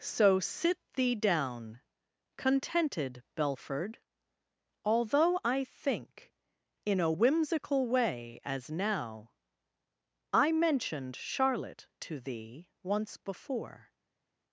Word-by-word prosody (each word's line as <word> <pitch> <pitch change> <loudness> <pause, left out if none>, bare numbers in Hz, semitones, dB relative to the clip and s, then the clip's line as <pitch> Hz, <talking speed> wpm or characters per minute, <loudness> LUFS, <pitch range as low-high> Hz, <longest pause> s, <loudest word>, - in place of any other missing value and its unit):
So 195 -3 +5
sit 340 - 0 0.2
thee 255 -2 +3
down 130 - 0 0.6
contented, 265 - 0
Belford: 150 - -3 0.8
although 260 +11 +4
I 260 +3 +2
think, 270 +1 -5 0.5
in 200 -2 +3
a 165 -2 +3
whimsical 280 - +2
way, 190 - 0
as 135 0 -5
now, 155 - -3 1.0
I 315 +4 +6
mentioned 245 - 0
Charlotte 265 -3 -1
to 150 -5 -7
thee 125 +5 -9
once 205 +3 -2
before. 225 +6 -7
205 Hz, 90 wpm, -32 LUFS, -, 1.0 s, I